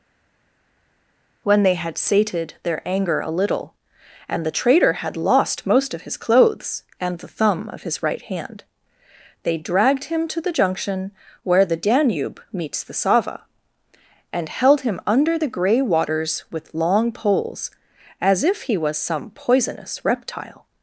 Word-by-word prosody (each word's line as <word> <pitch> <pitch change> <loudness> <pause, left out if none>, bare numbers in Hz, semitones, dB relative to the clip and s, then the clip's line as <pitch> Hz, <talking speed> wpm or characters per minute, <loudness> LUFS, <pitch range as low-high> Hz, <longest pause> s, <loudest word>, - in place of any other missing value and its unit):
When 205 0 +5
they 190 -2 +5
had 165 -2 -5
sated 200 -6 +1
their 165 -2 -3
anger 185 -4 0
a - - -5
little 190 +5 -2 0.5
and 165 - -3
the 160 - -1
traitor 260 +8 +4
had - - -6
lost - - +2
most 270 0 +3
of - - -7
his - - -5
clothes 255 - +3
and 180 -1 -3
the - - -13
thumb 210 -6 0
of - - -12
his - - -4
right - - -2
hand, - - -8 0.8
they 165 - 0
dragged 210 - +2
him 330 0 -2
to 325 - -4
the 350 +2 -2
junction 195 - -1 0.3
where 185 +1 +5
the 170 -3 -1
Danube 215 - +1
meets 170 -6 -4
the - - -15
Sava - - +1 0.9
and 170 -2 -3
held 270 - +4
him 225 -9 -3
under 295 +10 +3
the 315 -2 0
gray 215 +2 +1
waters 160 -7 0
with 160 -1 -9
long 200 +8 +2
poles, 210 -4 -1 0.5
as 195 -1 +3
if 385 +6 +1
he 225 -7 0
was 150 -2 -1
some 165 +7 -3
poisonous 250 +4 -1
reptile. - - -4
195 Hz, 155 wpm, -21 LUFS, 170-250 Hz, 0.9 s, When